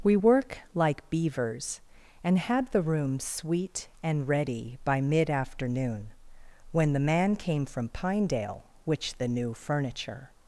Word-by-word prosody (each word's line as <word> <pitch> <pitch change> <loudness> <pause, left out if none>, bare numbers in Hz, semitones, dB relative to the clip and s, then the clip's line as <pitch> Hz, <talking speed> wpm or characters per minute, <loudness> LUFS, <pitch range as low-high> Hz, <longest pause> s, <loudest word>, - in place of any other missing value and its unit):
We 205 0 +7
work 245 +6 +5
like 160 -5 +1
beavers, 135 -8 -2 0.4
and 180 +1 +5
had 255 +6 0
the 210 - +4
room 150 -5 0
sweet 170 +7 -3
and 150 -4 -1
ready 130 -4 -1
by 135 -1 +3
mid 155 +3 +3
afternoon, 130 -5 -2 0.6
when 155 -3 +4
the 140 - +2
man 170 +8 +4
came 160 -8 -1
from 125 -3 -5
Pinedale 180 - -1 0.2
which 155 -2 -1
the 125 - -2
new 120 -1 -1
furniture. 140 0 -4
150 Hz, 135 wpm, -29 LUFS, 130-175 Hz, 0.6 s, We